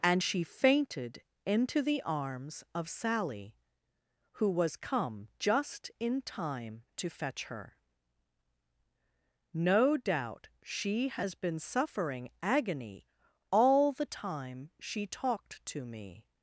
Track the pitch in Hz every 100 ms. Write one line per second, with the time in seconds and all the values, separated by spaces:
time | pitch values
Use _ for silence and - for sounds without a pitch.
0 | 175 185 - 185 165 - 262 285 285 -
1 | 120 - _ _ - 208 247 302 269 294
2 | - 156 135 131 143 - - - 160 -
3 | 226 226 175 104 101 _ _ _ _ _
4 | _ _ _ - 208 175 165 - - 254
5 | 143 104 104 _ 208 208 190 - - _
6 | 233 262 - - 160 131 113 113 _ -
7 | 175 - 143 - - 113 - _ _ _
8 | _ _ _ _ _ _ _ _ _ _
9 | _ _ _ _ _ 165 170 202 262 294
10 | - 156 117 - - _ - - 202 214
11 | 262 - 202 - 180 160 - 165 - -
12 | 160 127 123 _ 190 269 214 147 113 95
13 | _ _ _ _ _ 208 254 277 285 269
14 | 294 - 202 151 131 127 143 _ - -
15 | - - 262 220 _ - - 151 123 113
16 | 101 90 _ _